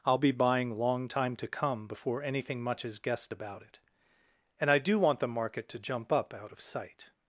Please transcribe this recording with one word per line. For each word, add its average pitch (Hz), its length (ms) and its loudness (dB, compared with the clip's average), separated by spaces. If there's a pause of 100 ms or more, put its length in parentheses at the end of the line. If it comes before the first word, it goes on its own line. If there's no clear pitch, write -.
I'll 131 140 4
be 139 140 6
buying 127 400 4
long 123 360 0
time 127 300 0
to 113 100 -6
come 117 400 -2
before 123 360 -4
anything 135 380 -4
much 120 220 -2
is 110 160 -8
guessed - 340 -2
about 101 300 -10
it, - 180 -20 (800)
and 143 100 2
I 143 80 6
do 185 200 4
want 151 220 4
the 123 80 0
market 117 420 -4
to 120 80 -10
jump 117 340 -4
up 131 220 0
out 104 180 -14
of - 80 -20
sight. - 500 -10 (180)